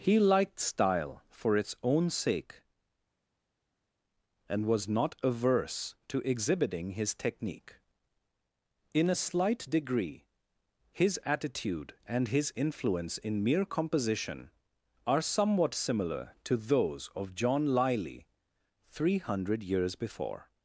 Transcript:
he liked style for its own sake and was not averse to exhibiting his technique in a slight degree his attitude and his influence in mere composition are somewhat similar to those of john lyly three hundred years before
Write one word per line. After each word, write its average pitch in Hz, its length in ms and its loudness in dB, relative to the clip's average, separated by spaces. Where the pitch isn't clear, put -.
he 208 160 4
liked 196 420 4
style 85 680 0
for - 260 2
its 104 280 0
own 156 260 2
sake - 540 -4
and 107 160 -2
was 107 220 2
not 113 380 0
averse 123 720 0
to 135 120 -4
exhibiting 117 760 -2
his 107 220 -4
technique - 680 -8
in 165 160 4
a 180 120 0
slight 196 460 -2
degree 127 580 -2
his 185 340 0
attitude 123 720 -4
and 123 220 0
his 143 280 0
influence 107 600 -2
in 107 260 -2
mere 156 220 2
composition 113 840 -2
are 143 160 2
somewhat 202 500 2
similar 82 720 -2
to 127 140 0
those 110 600 0
of 95 200 -8
john 127 320 0
lyly 123 600 0
three 185 340 0
hundred 104 440 -2
years 92 320 0
before 62 560 -8